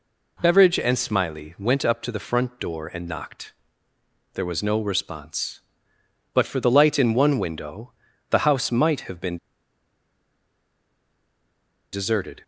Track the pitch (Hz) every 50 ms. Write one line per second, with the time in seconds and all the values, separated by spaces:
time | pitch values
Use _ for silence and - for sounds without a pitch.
0 | _ _ _ _ _ _ _ - - 170 170 196 190 175 165 - 117 120 127 120
1 | - - 107 98 92 80 78 78 76 78 87 - 98 113 135 135 - 123 117 -
2 | - - 107 101 - - - 120 127 123 - _ - 87 82 80 78 80 - 87
3 | 87 85 82 76 - - - - - - _ _ _ _ _ _ _ _ _ _
4 | _ _ _ _ _ _ _ - 92 87 87 80 104 104 107 110 107 101 95 -
5 | - - 80 76 73 80 - - - - - - _ _ _ _ _ _ _ _
6 | _ _ _ _ _ _ _ 127 120 - - 135 117 123 123 143 151 156 - -
7 | 127 117 113 120 139 147 143 117 95 85 80 78 78 76 76 98 120 - _ _
8 | _ _ _ _ _ _ 117 107 - 151 139 131 - - 120 117 147 165 156 -
9 | - - 95 87 92 90 87 87 _ _ _ _ _ _ _ _ _ _ _ _
10 | _ _ _ _ _ _ _ _ _ _ _ _ _ _ _ _ _ _ _ _
11 | _ _ _ _ _ _ _ _ _ _ _ _ _ _ _ _ _ _ - 101
12 | 95 104 113 104 - 76 69 - -